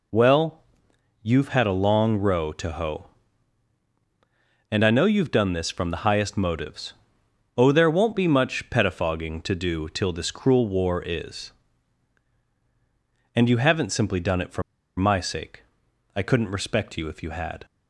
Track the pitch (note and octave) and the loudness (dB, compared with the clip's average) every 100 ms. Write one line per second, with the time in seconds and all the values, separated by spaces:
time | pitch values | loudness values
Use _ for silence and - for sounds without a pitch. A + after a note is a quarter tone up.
0 | _ G#2 B2 C#3+ D#3+ - _ _ _ _ | _ 2 4 4 0 -6 _ _ _ _
1 | _ _ G#2+ C3 C#3 C3 A2 F#2+ G2+ G#2+ | _ _ 2 2 2 0 2 2 2 2
2 | A2 G#2+ G2+ F2+ D#2 D#2 E2 D#2 D#2+ D2+ | 2 0 0 0 -2 -6 -8 -6 -6 -6
3 | - _ _ _ _ _ _ _ _ _ | -14 _ _ _ _ _ _ _ _ _
4 | _ _ _ _ _ _ _ G#2+ A2 A#2 | _ _ _ _ _ _ _ 2 4 4
5 | G3 G#3 D#3 A#2+ G2 E2+ E2 - F2 E2 | 4 2 2 0 2 -2 -6 -4 -4 -2
6 | A2 G#2 G#2 - F2+ D#2+ D2+ - - _ | 0 0 -2 -2 -2 -2 -8 -12 -18 _
7 | _ _ _ _ _ - C3 D3 E3 D#3+ | _ _ _ _ _ 2 4 6 4 2
8 | A3 G#3+ F3+ C3+ C3 - - B2 G2 - | 0 0 2 2 2 -6 -4 0 0 0
9 | E2 E2 D#2+ D#2+ - F#2 F2 E2 D#2 - | -4 -4 -6 -8 -4 -2 -2 -4 -6 -4
10 | F#2+ E2 D#2+ - C3+ B2+ A2 F#2 F2+ F2+ | -4 -4 -8 -2 2 2 2 0 0 -2
11 | - F2 - - - _ _ _ _ _ | -4 -8 -8 -14 -16 _ _ _ _ _
12 | _ _ _ _ _ _ _ _ _ _ | _ _ _ _ _ _ _ _ _ _
13 | _ _ _ - A#2+ A#2+ C#3+ E3 G#2 - | _ _ _ 0 2 4 2 0 -2 -2
14 | G#2 F#2+ F2+ F2+ - - - _ _ - | 0 0 0 -2 -4 -8 -10 _ _ 0
15 | G2+ G2 - D#2+ - - _ _ _ _ | 2 2 -2 -8 -12 -18 _ _ _ _
16 | _ G2+ F#2+ B2+ G2+ F#2+ - A2 - - | _ -8 0 0 0 -6 -4 -4 -4 -10
17 | D#2 - D#2+ D#2+ D#2+ D#2 - _ | -10 -8 -10 -8 -10 -10 -18 _